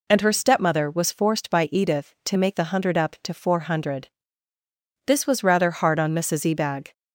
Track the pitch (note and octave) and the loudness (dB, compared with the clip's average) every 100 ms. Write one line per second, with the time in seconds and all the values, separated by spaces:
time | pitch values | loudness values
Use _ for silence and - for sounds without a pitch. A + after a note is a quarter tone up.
0 | _ G3+ G#3 G#3+ - B3+ F3+ D#3 D3 E3+ | _ 2 2 2 2 2 2 0 -2 -2
1 | E3+ - G#3 G#3+ - E3+ D#3+ F#3+ F#3 D3 | -4 0 0 0 -2 -2 0 0 0 -2
2 | - _ - G3 F#3+ - D#3+ F#3+ F#3 F3 | -6 _ -4 0 0 -2 -4 -2 0 0
3 | D#3 - - E3+ F3+ F3 D#3+ D#3+ D3 C3+ | -2 -4 -12 -6 -2 -2 -2 -4 -4 -6
4 | - _ _ _ _ _ _ _ _ _ | -10 _ _ _ _ _ _ _ _ _
5 | - C#4+ - B3+ F#3+ F3+ F3 E3 E3 D#3 | 0 0 2 0 2 4 2 2 0 2
6 | D#3 D#3+ E3 D#3 E3 D#3 D3 C#3 - _ | 0 -2 -2 -2 -2 0 -2 -6 -12 _
7 | _ | _